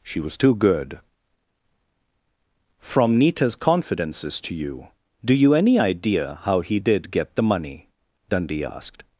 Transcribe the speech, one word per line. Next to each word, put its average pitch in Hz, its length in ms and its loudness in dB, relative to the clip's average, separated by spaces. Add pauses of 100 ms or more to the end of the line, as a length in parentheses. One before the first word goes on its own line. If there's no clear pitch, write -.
She - 160 -8
was 76 180 -8
too 131 180 4
good" 87 440 0 (1800)
"From 117 380 2
Nita's 135 380 2
confidences 85 880 -2
to - 140 -8
you, 71 320 -8 (360)
do 120 100 2
you 139 200 6
any 214 260 4
idea 90 680 0
how 95 180 0
he 101 180 -4
did 98 340 0
get - 260 -4
the 117 60 0
money?" 85 460 -4 (400)
Dundee 80 360 -2
asked. - 400 -12 (160)